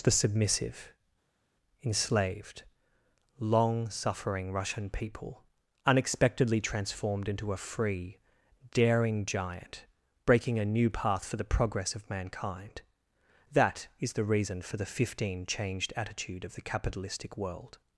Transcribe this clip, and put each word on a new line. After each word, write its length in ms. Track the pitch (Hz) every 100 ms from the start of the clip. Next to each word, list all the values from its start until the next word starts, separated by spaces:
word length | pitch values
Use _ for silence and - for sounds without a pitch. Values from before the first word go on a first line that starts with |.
The 80 | -
submissive, 800 | - 110 107 104 - 113 - - _ _ _ _ _ _ _ _ _
enslaved, 800 | 123 101 - 110 92 101 - - - _ _ _ _ _ _ -
long 540 | 110 113 117 117 113
suffering 600 | - 117 98 - 95 92
Russian 380 | 95 95 - 101
people 540 | - 107 - - - _ _ _ _ -
unexpectedly 760 | 131 127 - 127 - 120 110
transformed 720 | - 107 98 - 110 101 101
into 220 | 104 104
a 60 | 95
free, 600 | - - 107 95 90 - _ _ _ _ 123
daring 540 | - 117 117 113 107 98
Giant 600 | 101 92 87 - - - _ _ _ -
breaking 320 | 120 - 113
a 80 | 104
new 240 | 113 117
path 360 | - 113 95 -
for 100 | 107
the 80 |
progress 500 | 107 - 113 101 90
of 160 | 107 -
mankind, 720 | 98 92 - 107 92 101 - - _ _ _ _ _ _
that 380 | 143 107 - - _
is 140 | 123
the 100 | -
reason 400 | 107 107 101 92
for 140 | - 104
the 80 |
fifteen 600 | 101 - 120 - 104 92
changed 480 | 92 - 98 95 - -
attitude 480 | 107 - - 92
of 100 | 90
the 60 | -
capitalistic 760 | - - 101 95 95 - - -
world. 420 | 92 87 - - _